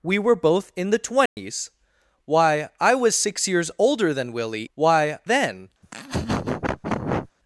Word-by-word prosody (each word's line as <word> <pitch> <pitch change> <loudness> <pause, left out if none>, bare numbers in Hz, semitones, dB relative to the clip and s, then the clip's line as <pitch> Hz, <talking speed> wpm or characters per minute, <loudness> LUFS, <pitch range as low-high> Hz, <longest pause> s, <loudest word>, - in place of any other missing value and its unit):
"We 185 +5 +1
were 235 +3 +4
both 180 +1 +1
in 180 +1 -4
the 225 +2 +2
twenties 230 - -1 0.6
why, 155 0 +3
I - - +5
was 235 -4 +3
six 210 -2 +2
years 170 -3 0
older 220 - +3
than 130 -4 -5
Willie, 110 -2 -6
why 155 0 +3
then. 210 - 0
165 Hz, 130 wpm, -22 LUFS, 145-215 Hz, 0.6 s, I